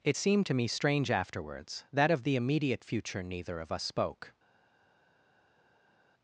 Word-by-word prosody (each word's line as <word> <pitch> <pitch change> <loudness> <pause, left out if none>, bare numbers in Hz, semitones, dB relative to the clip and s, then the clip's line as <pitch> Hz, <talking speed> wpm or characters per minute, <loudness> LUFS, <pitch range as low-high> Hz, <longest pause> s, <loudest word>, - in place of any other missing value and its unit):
It 145 -3 +2
seemed 200 +2 +3
to 145 - +1
me 120 -2 +1
strange 145 -1 +2
afterwards, 95 -6 -3
that 145 +4 +5
of 155 - +2
the 140 0 +2
immediate 135 0 +1
future 105 -3 -4
neither 90 -1 -7
of 80 - -9
us - - -3
spoke. - - -3
130 Hz, 145 wpm, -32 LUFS, 105-145 Hz, -, that